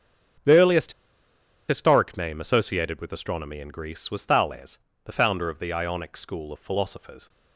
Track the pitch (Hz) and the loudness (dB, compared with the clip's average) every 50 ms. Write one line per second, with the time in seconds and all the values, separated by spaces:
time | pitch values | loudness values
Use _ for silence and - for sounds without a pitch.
0 | _ _ _ _ _ _ _ - _ 139 151 170 180 180 180 160 - - - _ | _ _ _ _ _ _ _ -2 _ 8 8 8 8 6 4 2 0 -2 -14 _
1 | _ _ _ _ _ _ _ _ _ _ _ _ _ - 143 - _ 160 147 123 | _ _ _ _ _ _ _ _ _ _ _ _ _ -4 -4 2 _ 6 6 6
2 | 120 - - 95 87 80 78 78 78 - 127 117 107 - 98 90 82 78 82 - | 6 2 -4 -6 -6 -6 -6 -6 -2 2 2 2 2 0 -2 -2 -2 -2 -4 -8
3 | 85 82 82 - - - 90 82 76 73 73 73 71 73 - - 78 78 80 - | -8 -10 -10 -10 -6 -6 -6 -6 -6 -8 -10 -12 -12 -12 -12 -10 -10 -10 -10 -12
4 | - - 104 101 - - 147 127 95 76 65 60 65 - - _ _ _ _ _ | -8 -8 -8 -8 0 2 2 2 2 0 -4 -12 -14 -16 -16 _ _ _ _ _
5 | _ - - - 123 110 98 90 87 85 78 - 90 87 85 85 85 87 87 85 | _ -10 -2 0 2 2 2 0 -2 -4 -4 -6 -6 -6 -4 -4 -4 -4 -4 -6
6 | 82 - - - - - - 85 78 73 76 - _ - 98 101 98 - - - | -8 -10 -12 -14 -10 -8 -8 -8 -8 -10 -12 -14 _ -4 -2 -2 -2 -4 -6 -16
7 | _ - 69 64 - - _ _ _ _ _ | _ -18 -16 -16 -16 -16 _ _ _ _ _